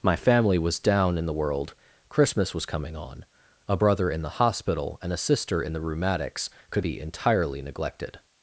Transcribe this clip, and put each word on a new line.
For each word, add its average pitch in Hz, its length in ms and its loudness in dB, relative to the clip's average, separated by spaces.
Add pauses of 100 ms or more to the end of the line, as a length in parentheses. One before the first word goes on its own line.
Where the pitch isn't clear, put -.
My 90 140 4
family 113 420 4
was 85 220 0
down 95 380 4
in 82 80 -2
the 80 80 -2
world, 73 400 -2 (360)
Christmas 120 440 2
was 80 120 -4
coming 78 300 -6
on, 78 300 -12 (440)
a 101 80 2
brother 95 340 4
in 80 120 -2
the 73 80 -4
hospital 82 720 0
and 90 100 -6
a 87 60 -2
sister - 440 0
in 78 120 -4
the 80 80 -4
rheumatics 80 680 -2 (200)
could 95 160 -2
be 85 180 -4
entirely 80 600 0
neglected. - 600 -8 (240)